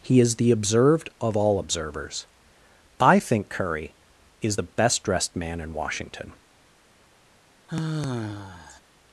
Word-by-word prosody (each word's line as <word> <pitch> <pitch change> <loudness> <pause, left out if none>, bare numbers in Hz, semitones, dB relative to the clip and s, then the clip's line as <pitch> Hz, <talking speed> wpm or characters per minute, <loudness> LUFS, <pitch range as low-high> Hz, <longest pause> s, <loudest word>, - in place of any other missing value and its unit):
He 130 -1 +5
is 120 -2 +4
the 120 0 +4
observed 120 +8 +4
of 110 -2 -1
all 105 -1 +3
observers. 80 -3 -5 0.7
I 190 - +8
think 120 - -2
Curry - - -5 0.5
is 105 -3 -1
the - - -2
best 85 - +1
dressed - - -1
man 85 -1 -6
in 80 0 -11
Washington. 80 - -7
105 Hz, 110 wpm, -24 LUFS, 85-120 Hz, 0.7 s, I